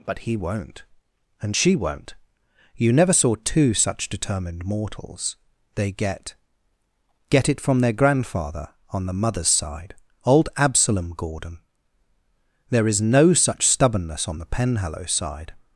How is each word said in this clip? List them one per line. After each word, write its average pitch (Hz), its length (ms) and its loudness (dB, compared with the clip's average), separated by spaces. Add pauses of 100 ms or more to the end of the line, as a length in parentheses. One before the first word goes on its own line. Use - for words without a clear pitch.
"But - 140 -6
he 117 160 -4
won't. 95 480 -8 (580)
And 104 140 -4
she 185 220 2
won't. 80 400 -6 (600)
You 117 180 2
never 175 200 6
saw 123 220 2
two 139 380 2
such - 360 -2
determined 90 560 -6
mortals. 101 720 -8 (380)
They 101 160 -2
get 95 440 -6 (920)
get 135 200 4
it 139 120 0
from 131 200 2
their 120 120 2
grandfather 104 760 0 (200)
on 95 160 -4
the 92 80 -4
mother's 98 360 -2
side, 78 440 -4 (320)
old 151 320 6
Absalom 104 560 2
Gordon. 82 480 -10 (1080)
There 113 160 2
is 104 160 0
no 143 320 6
such - 320 0
stubbornness 98 600 0
on 82 140 -6
the 82 60 -10
Penhallow 110 640 -2
side. 78 440 -6 (220)